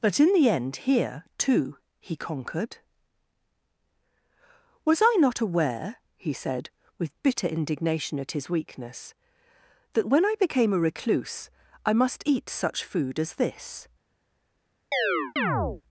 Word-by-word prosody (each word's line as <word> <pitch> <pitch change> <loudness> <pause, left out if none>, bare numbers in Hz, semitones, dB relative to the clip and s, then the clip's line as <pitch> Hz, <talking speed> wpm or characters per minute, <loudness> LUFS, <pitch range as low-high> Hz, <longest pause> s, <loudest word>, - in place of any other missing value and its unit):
But 215 +3 +2
in 320 +7 +7
the 310 -10 +7
end 135 - -2
here, 240 - +1
too, 145 - +2 0.2
he 165 - -7
conquered. 160 - -6 2.1
'Was 320 +1 +4
I 460 +1 +6
not 260 -6 +4
aware,' 170 - -1 0.2
he 155 -5 -4
said, 130 -1 -5 0.3
with 165 -5 -6
bitter 255 -9 +2
indignation 160 -2 -2
at 135 -1 -5
his 145 -3 -5
weakness, 135 -8 -6 0.8
'that 445 - +1
when 295 +7 +5
I 425 +2 +2
became 255 - +3
a 185 - +2
recluse 165 +7 -1 0.3
I 215 - +3
must 250 +3 +2
eat 285 -4 +1
such - - -2
food 150 -5 -3
as 160 - -2
this? - - -4
175 Hz, 125 wpm, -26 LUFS, -, 2.1 s, in